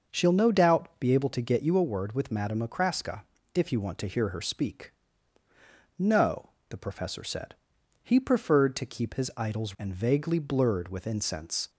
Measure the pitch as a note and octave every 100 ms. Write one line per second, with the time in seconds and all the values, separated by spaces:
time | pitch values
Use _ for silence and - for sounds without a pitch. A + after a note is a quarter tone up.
0 | _ - F3 F#3 A3+ F#3 F3 E3 - _
1 | B2 C3 C3+ B2+ A#2 B2 D3+ F#3 E3 G2
2 | G2+ B2 C#3 G#2+ G#2 A2 A#2 - F#3 -
3 | - E2+ - _ _ F3+ E3 A#2 G2 F2
4 | F#2+ A#2+ G#2 F2 - - B2+ - - _
5 | _ _ _ _ _ _ - - _ -
6 | G3 G#3+ G#2+ - - _ _ - - -
7 | F2+ - - - - - _ _ _ _
8 | - B3+ C4 B3 - D3 C3+ C3 - -
9 | A2+ - B2+ - A2 G#2+ G#2+ G2 G2 F#2
10 | A2+ C#3+ D3 E3+ C#3+ C3+ B2+ F#2+ F2+ F#2
11 | A2+ G#2+ - D#2+ E2 - -